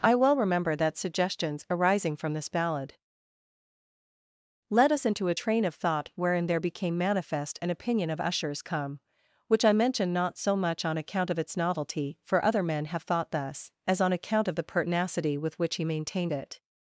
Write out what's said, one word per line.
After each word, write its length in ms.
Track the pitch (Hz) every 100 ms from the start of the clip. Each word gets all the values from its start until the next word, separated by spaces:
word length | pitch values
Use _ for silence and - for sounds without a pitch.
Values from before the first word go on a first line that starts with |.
I 140 | 214
well 200 | 247 262
remember 400 | 285 202 175 170
that 220 | 151 160 -
suggestions 680 | 180 175 185 - 160 147 -
arising 460 | 175 180 202 170
from 180 | 151 156
this 160 | 151 -
ballad, 460 | 170 170 151 131 _ _ _ _ _ _ _ _ _ _ _ _ _ _ _ _ _ _
led 200 | 214 285
us 140 | 294
into 240 | 233 208 185
a 60 |
train 320 | 170 - 226
of 100 | 190
thought 360 | - 175 156 -
wherein 320 | - 175 175 170
there 140 | 170
became 360 | 170 - 180 170
manifest 640 | 180 202 - 151 147 -
an 100 | 175
opinion 380 | 170 - 233 160
of 100 | 160
Usher's 420 | 165 - 151 147
come 380 | - 160 139 143 _ _ _ _ _
which 140 | 220
I 80 | 220
mention 400 | 214 247 - 180
not 260 | 180 180 -
so 160 | 202
much 300 | 196 180 165
on 120 | 170 156
account 320 | - 196 180
of 80 | 170
its 200 | 156 180
novelty, 640 | 170 175 147 - 143 -
(for 220 | - 185
other 180 | 214 214
men 220 | 175 151
have 180 | 151 165
thought 300 | - 170 160
thus,) 400 | 156 139 147 - _
as 160 | - 185
on 120 | 185
account 340 | 180 - 220 208
of 80 |
the 80 | 160
pertinacity 760 | 160 180 160 175 180 - 151 143
with 220 | 160 -
which 160 | 170
he 100 | -
maintained 480 | 160 156 156 190 175
it. 300 | 170 - - _ _